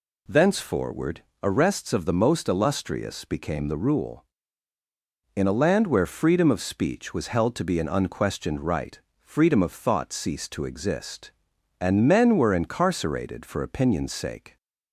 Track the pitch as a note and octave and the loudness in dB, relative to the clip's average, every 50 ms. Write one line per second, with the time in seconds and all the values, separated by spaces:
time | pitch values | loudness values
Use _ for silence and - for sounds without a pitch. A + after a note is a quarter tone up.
0 | _ _ _ _ _ - F#2+ C#3+ F3 G3+ F#3 - - - F2+ C#2 B1+ B1 A#1 C2 | _ _ _ _ _ 2 4 6 6 6 4 0 -6 -4 -4 -4 -4 -4 -6 -6
1 | C2 C#2+ E2 - _ _ _ _ - G2+ F#2+ A#2+ D#3+ G3 G3 - - - - G#2 | -6 -6 -6 -8 _ _ _ _ -2 0 2 4 2 2 2 -2 -4 -4 -4 -2
2 | E2 D#2 E2+ F2+ G#2+ C3+ E3+ D#3+ - - F#2+ F#2 G#2+ C#3+ C#3+ - - - - A1+ | 0 0 2 4 4 4 2 2 0 -2 0 2 0 0 0 -4 -6 -6 -6 -6
3 | G#1+ G#1 - - - _ D#2+ D2 - - D#2 D2 C#2+ D2 D2+ D2 F#2+ C3+ D3+ A#2+ | -6 -8 -12 -12 -8 _ -8 -6 -4 -6 -4 -4 -2 -4 -4 -2 -2 0 0 -2
4 | C#2+ A1+ A#1 - _ _ _ _ _ _ _ _ _ _ _ _ _ _ _ _ | -2 -6 -10 -16 _ _ _ _ _ _ _ _ _ _ _ _ _ _ _ _
5 | _ _ _ _ _ _ _ G2+ G2 G2 G2 A2+ C#3+ E3+ F#3+ G#3+ A3+ F#3 C3+ G2 | _ _ _ _ _ _ _ 0 0 2 2 2 2 2 4 2 2 2 4 2
6 | F2 - - - - D#3+ F3 F3+ F3 D3+ A2+ F2+ - - - - G2 C#2+ B1 - | 2 0 -2 0 2 2 4 6 4 4 4 2 -2 -10 -4 -4 -4 -4 -4 -8
7 | - - - E2+ - - - A#2+ A2+ B2 A#2+ - F2 E2+ F2+ E2 D#2+ D2 E2 F#2+ | -14 -8 -8 -6 -6 -2 0 0 0 0 0 -2 -2 0 0 0 0 0 0 0
8 | F#2+ F2 - - G#2 G2 - - - E2+ D2+ C#2+ C#2+ E2 F2 D2+ B1 - - - | 0 0 0 0 -2 -2 -2 -4 -4 -4 -4 -2 -2 -2 -2 -2 -4 -8 -14 -20
9 | _ _ _ _ _ _ - D3 D#3+ E3+ D3+ G#2+ F2 D#2+ - - - B2+ A2 E2 | _ _ _ _ _ _ 0 2 2 4 4 4 2 2 -2 -4 -2 -2 -2 -2
10 | B1 _ - - - G2 D2 C#2+ - - - - C#2+ C2 C2 - - G2+ D#2 - | -2 _ -10 -6 -6 -6 -6 -6 -8 -10 -8 -8 -8 -8 -8 -6 -4 -4 -4 -4
11 | - - - - - - _ _ _ _ _ _ _ _ _ _ F2+ F#2 F#2+ G#2 | -6 -12 -16 -16 -18 -20 _ _ _ _ _ _ _ _ _ _ 0 2 4 4
12 | A2+ C#3 F3+ A3+ B3 A#3+ A3+ F3 B2 G#2+ F#2+ E2+ - - - - E3+ F#3+ F3 - | 6 6 6 6 6 4 4 4 4 2 2 0 -2 -4 -2 0 0 0 0 -2
13 | - E2 C#2 B1 B1 A#1 A#1 A#1 - - - D2+ C2+ B1 - - C3 B2+ G#2 D2 | -4 -4 -4 -4 -6 -8 -12 -14 -14 -8 -6 -6 -6 -6 -2 0 2 2 2 0
14 | C#2 C2 - - - C2+ A#1 G#1+ _ - _ _ _ _ _ _ _ _ | -2 -6 -6 -8 -8 -8 -8 -10 _ -20 _ _ _ _ _ _ _ _